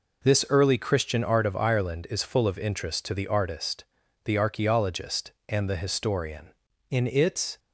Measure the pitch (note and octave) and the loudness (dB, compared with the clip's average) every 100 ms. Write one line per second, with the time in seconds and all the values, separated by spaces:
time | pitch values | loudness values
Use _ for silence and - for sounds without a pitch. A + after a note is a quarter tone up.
0 | _ _ C3+ C3+ - C#3 C#3 B2+ - C3+ | _ _ 4 4 4 4 6 4 2 0
1 | - A#2 A2+ A2+ G#2+ F#2+ A2 A2 F#2 E2 | 2 -2 2 2 2 0 2 2 0 -4
2 | F2 A2 - C3 G#2+ F2+ G#2+ G2 E2 - | -6 -6 -2 0 0 0 -4 -4 -6 -8
3 | - F#2+ G2 G#2 F2+ E2 - - - _ | -6 -6 0 0 0 -4 -8 -8 -14 _
4 | _ _ - G#2 G#2+ - G#2+ A#2 G2 F2 | _ _ -2 0 0 0 0 2 0 -4
5 | - - - _ - G#2+ G2 F2+ F2+ - | -6 -8 -8 _ -6 -2 -2 -2 -4 -4
6 | A2+ F#2+ D#2+ D2+ D2+ _ _ _ _ B2+ | -2 -2 -4 -10 -16 _ _ _ _ -2
7 | B2 C3 F3 - - - _ | 0 2 0 -2 -10 -10 _